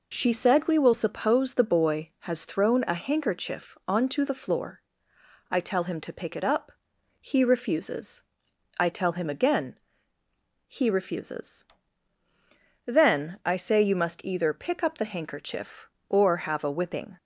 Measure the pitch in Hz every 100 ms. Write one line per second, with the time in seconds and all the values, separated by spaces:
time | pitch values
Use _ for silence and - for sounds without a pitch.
0 | _ - 240 233 247 285 302 311 269 233
1 | 214 - 220 247 262 - 226 170 160 151
2 | 156 _ - 170 - - 208 247 - 175
3 | - 311 277 175 - - - - - 202
4 | 254 - 285 262 - 165 - - _ _
5 | _ _ _ _ _ 185 - 185 170 165
6 | - - 165 165 196 294 - _ _ _
7 | _ _ - 262 247 247 - 160 - -
8 | - - _ _ _ _ _ - 175 -
9 | 180 170 165 143 262 240 131 - _ _
10 | _ _ _ _ _ _ _ - 240 190
11 | - 170 - - - - - _ _ _
12 | _ _ _ _ _ _ _ _ - 254
13 | 285 147 151 190 - 185 - 214 208 185
14 | 170 - 196 180 160 151 - 349 311 -
15 | 214 180 160 147 - - - - - _
16 | _ 196 196 170 165 151 147 147 175 143
17 | - -